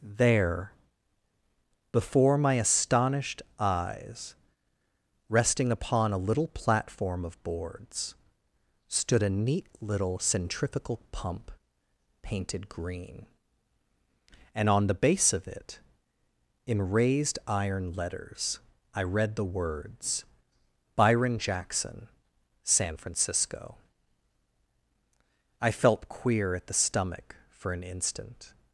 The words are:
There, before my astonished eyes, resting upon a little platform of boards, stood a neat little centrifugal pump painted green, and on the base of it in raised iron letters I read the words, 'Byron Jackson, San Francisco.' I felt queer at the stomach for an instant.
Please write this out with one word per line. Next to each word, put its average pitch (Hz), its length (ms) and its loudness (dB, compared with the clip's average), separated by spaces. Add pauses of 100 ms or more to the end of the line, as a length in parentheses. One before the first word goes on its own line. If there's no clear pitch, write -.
There, 101 680 2 (1160)
before 135 440 4
my 135 200 4
astonished 127 880 0 (160)
eyes, 98 760 -4 (960)
resting 120 420 4
upon 113 400 2
a 98 60 0
little 110 300 0
platform 95 760 0
of 85 200 -10
boards, - 720 -8 (720)
stood - 340 0
a 101 80 2
neat 113 380 0 (120)
little 98 380 -2
centrifugal - 920 -4
pump - 400 -8 (720)
painted 95 440 -6
green, 87 600 -10 (1300)
and 107 160 2
on 101 160 4
the 98 80 2
base 160 380 4
of - 140 -6
it - 340 -16 (840)
in 101 240 0
raised 127 560 2
iron 98 460 -2
letters - 680 -6 (360)
I 101 80 -2
read 107 320 0
the 110 100 -2
words, 87 800 -4 (680)
'Byron 117 420 4
Jackson, - 720 -6 (540)
San 82 340 0
Francisco.' - 800 -4 (1800)
I 117 120 2
felt - 360 4
queer 104 480 0
at - 120 -8
the 95 60 -8
stomach - 640 -2 (140)
for - 240 -8
an 90 100 -8
instant. 92 680 -8 (200)